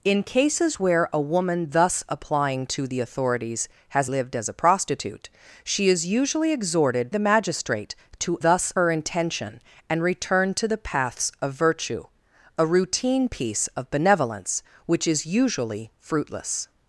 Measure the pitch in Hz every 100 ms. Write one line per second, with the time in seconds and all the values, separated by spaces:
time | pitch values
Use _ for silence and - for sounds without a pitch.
0 | 196 202 196 254 294 - 339 - 185 170
1 | 165 151 147 175 185 175 165 160 175 -
2 | - 147 - 147 143 131 131 - 135 127
3 | 117 - 127 123 117 117 - _ _ 139
4 | 127 135 127 123 107 - 170 185 - 139
5 | 101 - - _ - - - - 196 180
6 | 170 220 277 320 320 302 190 165 139 123
7 | 120 208 208 214 185 - - 110 104 -
8 | _ - - 170 165 175 - - 170 160
9 | 151 175 165 - 104 117 _ - _ 160
10 | 170 185 - 185 190 190 226 214 - 143
11 | 127 - - _ 139 135 160 160 - 110
12 | - _ _ _ _ - 160 180 185 -
13 | 254 262 254 - 117 104 - - 131 143
14 | 175 196 123 104 90 - _ - - 170
15 | - 151 156 208 262 - 113 107 110 _
16 | - 156 - 98 - - - _